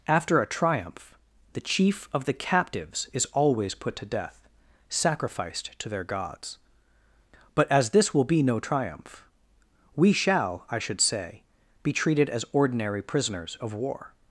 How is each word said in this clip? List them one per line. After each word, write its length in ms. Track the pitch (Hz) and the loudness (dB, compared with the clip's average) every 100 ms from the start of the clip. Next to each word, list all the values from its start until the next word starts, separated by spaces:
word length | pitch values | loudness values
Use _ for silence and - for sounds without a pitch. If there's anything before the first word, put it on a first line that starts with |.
| - | 2
After 340 | 131 - 160 | 0 4 2
a 60 | 107 | 2
triumph 680 | - 165 143 87 - - _ _ _ _ | 0 0 0 -4 -14 -20 _ _ _ _
the 80 | - | -10
chief 460 | - - 190 196 - | -4 2 2 2 -4
of 120 | 147 | -4
the 80 | 131 | -2
captives 760 | 135 - 185 - 101 78 - - | -4 0 0 0 -8 -8 -8 -6
is 120 | 127 - | -4 -2
always 420 | 139 147 117 98 | 2 2 4 0
put 200 | - 120 - | -4 -6 -8
to 80 | |
death, 420 | 104 110 87 - _ _ _ _ _ | -6 -6 -6 -14 _ _ _ _ _
sacrificed 880 | - 170 151 127 - 85 - - - | 0 0 0 -4 -6 -8 -8 -12 -12
to 100 | 113 | -8
their 140 | 104 | -6
gods. 540 | 87 98 85 - - - _ _ _ _ _ _ _ - _ | -6 -6 -6 -10 -16 -18 _ _ _ _ _ _ _ -20 _
But 140 | - 151 | -2 4
as 180 | 139 117 | 4 4
this 240 | 202 208 | 4 4
will 100 | 147 | 2
be 180 | 127 165 | 2 2
no 180 | 131 113 | 2 0
triumph, 640 | - 143 107 73 - - _ _ _ _ _ _ _ | -2 -4 -4 -10 -18 -20 _ _ _ _ _ _ _
we 180 | - 190 | 2 4
shall, 520 | 196 - 185 98 90 - | 4 2 2 0 -6 -6
I 100 | 117 | -6
should 220 | - 98 | -4 0
say, 420 | - 107 85 101 _ _ _ _ | 0 0 -8 -14 _ _ _ _
be 80 | 147 | -4
treated 380 | - 165 151 143 | 0 2 4 2
as 160 | 117 - | 0 -2
ordinary 480 | 143 139 120 107 101 | 2 2 2 -2 -4
prisoners 560 | - 147 120 95 82 - | -2 -2 -2 -6 -8 -10
of 140 | 117 | -8
war. 400 | 107 135 - - _ _ | -6 -6 -8 -12 _ _